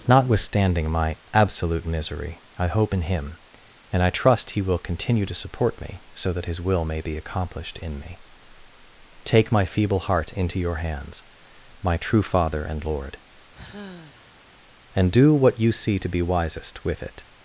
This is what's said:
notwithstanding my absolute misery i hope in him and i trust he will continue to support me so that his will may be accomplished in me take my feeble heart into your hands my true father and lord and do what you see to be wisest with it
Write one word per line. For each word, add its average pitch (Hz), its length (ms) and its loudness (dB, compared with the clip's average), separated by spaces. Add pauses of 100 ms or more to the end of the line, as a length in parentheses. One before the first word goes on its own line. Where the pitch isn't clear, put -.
notwithstanding 101 800 4
my 80 280 0 (160)
absolute 85 520 2
misery 80 560 -4 (160)
i 90 100 0
hope 107 280 0
in 92 100 0
him 80 340 -4 (540)
and 92 100 2
i 90 80 4
trust - 420 2
he 104 100 -2
will 92 160 0
continue 101 480 -2
to 92 100 -8
support - 460 -4
me - 220 -12 (120)
so - 180 -2
that 85 120 -4
his 85 160 -4
will 90 240 0
may 80 180 -4
be 78 140 -4
accomplished 82 640 -8
in 76 180 -8
me 85 220 -14 (1040)
take - 280 4
my 104 120 4
feeble 101 360 0
heart 82 320 -2
into 92 280 -2
your 85 160 -2
hands 78 480 -8 (580)
my 85 140 2
true 107 260 2
father 80 420 0
and 78 220 -6
lord 73 340 -6 (1800)
and 92 160 4
do 139 220 8
what 131 260 4
you 113 140 4
see 104 260 0
to 90 100 -4
be 87 120 -2
wisest 85 640 -2
with 85 160 -4
it - 220 -12 (220)